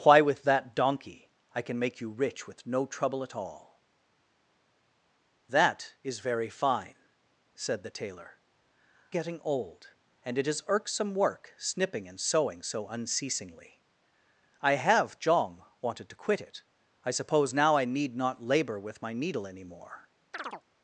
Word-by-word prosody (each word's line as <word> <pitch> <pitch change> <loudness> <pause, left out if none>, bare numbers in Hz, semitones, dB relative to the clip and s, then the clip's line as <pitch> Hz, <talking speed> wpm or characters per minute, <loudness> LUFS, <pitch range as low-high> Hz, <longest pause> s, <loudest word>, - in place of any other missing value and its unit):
Why, 150 -1 +13
with 145 -3 +3
that 135 -3 +3
donkey 135 +4 0 0.2
I - - -2
can 125 - -5
make 125 +1 -2
you 115 - -6
rich 125 +6 -3
with - - -17
no 130 +2 0
trouble 135 0 -2
at 130 - -8
all!" - - -11 1.7
"That - - +4
is 125 -6 -6
very 115 -2 0
fine," - - 0 0.6
said - - -3
the - - -10
tailor. - - -10 0.7
"getting 170 -2 -4
old, 145 -5 -4 0.3
and 125 +1 -5
it 140 +1 +1
is 150 0 0
irksome 205 0 0
work 200 0 0
snipping 185 - -2
and 90 +1 -17
sewing 95 - +1
so 105 +5 -4
unceasingly. 115 - -4 0.8
I 140 0 +6
have 205 - +4
Jong 95 - +2 0.2
wanted - - -5
to - - -16
quit - - 0
it. - - -14 0.4
I - - -1
suppose 145 -4 +2
now 150 +2 +6
I 140 - +5
need 130 0 -1
not 130 -1 -1
labor 130 -2 +2
with 105 +2 -11
my 115 - -6
needle 120 - -3
any 95 -1 -14
more." 85 -1 -17
130 Hz, 150 wpm, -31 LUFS, 115-150 Hz, 1.7 s, Why